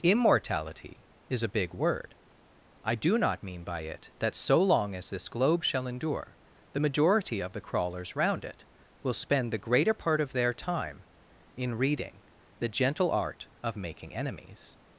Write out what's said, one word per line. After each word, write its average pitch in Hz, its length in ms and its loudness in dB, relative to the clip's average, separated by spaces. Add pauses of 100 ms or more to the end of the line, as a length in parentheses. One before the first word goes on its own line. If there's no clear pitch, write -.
Immortality 139 1000 0 (260)
is 117 140 0
a 113 40 0
big 95 280 -2
word. 135 400 -4 (680)
I 117 120 0
do 175 240 2
not 117 240 0
mean 90 200 -8
by 85 180 -6
it 80 360 -10
that 110 180 -2
so 135 260 6
long 117 340 2
as 92 160 -4
this - 180 -4
globe 151 340 2
shall 131 220 0
endure, 123 520 -4 (360)
the 151 60 -2
majority 151 640 4
of 92 100 -4
the 104 80 -6
crawlers 90 560 -2
round 165 300 0
it - 180 -12 (400)
will 131 80 2
spend 123 400 2
the 110 60 -2
greater 127 360 2
part 156 280 0
of 139 100 -4
their 120 220 2
time 104 500 -6 (540)
in 127 160 -2
reading 135 480 -2 (380)
The 120 100 0
Gentle 143 420 2
Art 92 360 -2 (140)
of 113 140 -4
Making 87 400 -8
Enemies. - 600 -8 (200)